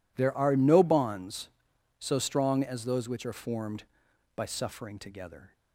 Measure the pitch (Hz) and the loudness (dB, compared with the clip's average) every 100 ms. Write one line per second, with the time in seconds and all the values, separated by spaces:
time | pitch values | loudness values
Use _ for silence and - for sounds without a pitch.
0 | _ - 131 135 139 135 135 170 170 156 | _ -2 0 2 2 4 8 8 8 4
1 | 120 101 92 - - _ _ _ _ _ | 2 -6 -10 -12 -14 _ _ _ _ _
2 | - 135 - 143 135 135 135 123 117 127 | -4 -2 0 0 2 0 -2 -6 -4 -4
3 | 117 120 123 104 - 113 110 107 - _ | -4 -8 -8 -10 -6 -6 -6 -10 -12 _
4 | _ _ _ - 107 - 113 - 110 104 | _ _ _ -8 -8 -6 -8 -8 -14 -12
5 | 101 101 90 82 92 _ _ | -14 -14 -14 -16 -20 _ _